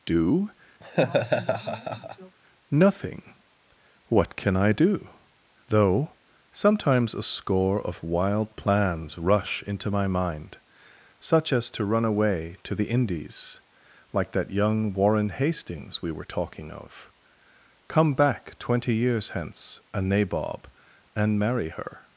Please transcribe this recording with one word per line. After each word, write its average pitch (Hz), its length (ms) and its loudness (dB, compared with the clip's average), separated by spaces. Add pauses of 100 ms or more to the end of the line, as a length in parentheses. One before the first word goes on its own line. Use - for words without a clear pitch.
"Do? 92 440 2 (2250)
Nothing! - 640 0 (720)
What 107 300 2
can 95 200 0
I 101 160 4
do? 175 380 2 (580)
Though 107 440 2 (400)
sometimes 139 640 2
a 110 100 -6
score 95 640 0
of - 180 -6
wild 98 520 0
plans 92 600 0
rush 92 460 0
into 101 280 -4
my 101 160 0
mind, 90 520 -4 (600)
such 160 320 0
as 120 200 0
to 107 140 -2
run 113 200 2
away 101 580 0
to - 100 -6
the 101 140 0
Indies, 110 720 -4 (540)
like 95 180 -2
that 92 180 -2
young 107 440 0
Warren 104 360 4
Hastings 95 720 -6
we 85 100 -4
were 78 140 -8
talking 80 460 -6
of, - 400 -18 (800)
come 156 240 2
back - 440 0
twenty 120 380 0
years 117 340 0
hence - 520 -8 (120)
a 98 80 -2
nabob, 95 640 0 (460)
and 107 240 0
marry 104 320 0
her." - 360 -12 (100)